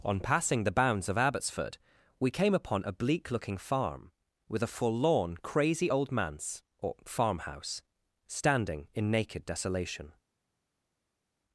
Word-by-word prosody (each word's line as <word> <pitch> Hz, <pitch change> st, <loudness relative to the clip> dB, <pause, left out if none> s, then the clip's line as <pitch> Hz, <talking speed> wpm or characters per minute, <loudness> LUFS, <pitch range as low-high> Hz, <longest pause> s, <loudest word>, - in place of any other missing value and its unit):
On 100 Hz, -1 st, 0 dB
passing 135 Hz, -, +3 dB
the 105 Hz, -, +2 dB
bounds 110 Hz, -5 st, +3 dB
of -, -, 0 dB
Abbotsford, -, -, +1 dB, 0.4 s
we 130 Hz, -1 st, +3 dB
came 190 Hz, +7 st, +4 dB
upon 100 Hz, -, 0 dB
a 100 Hz, -, -5 dB
bleak 135 Hz, -, 0 dB
looking 110 Hz, -5 st, -3 dB
farm, 95 Hz, -, -2 dB, 0.4 s
with -, -, -1 dB
a -, -, -2 dB
forlorn, 115 Hz, -, +2 dB
crazy 160 Hz, +4 st, +2 dB
old 135 Hz, 0 st, +2 dB
manse, 95 Hz, -, -3 dB
or -, -, -4 dB
farmhouse, -, -, -2 dB, 0.4 s
standing 75 Hz, -2 st, +1 dB
in 105 Hz, -1 st, 0 dB
naked 110 Hz, -2 st, 0 dB
desolation. 90 Hz, -5 st, -4 dB
115 Hz, 130 wpm, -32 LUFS, 95-140 Hz, 0.4 s, came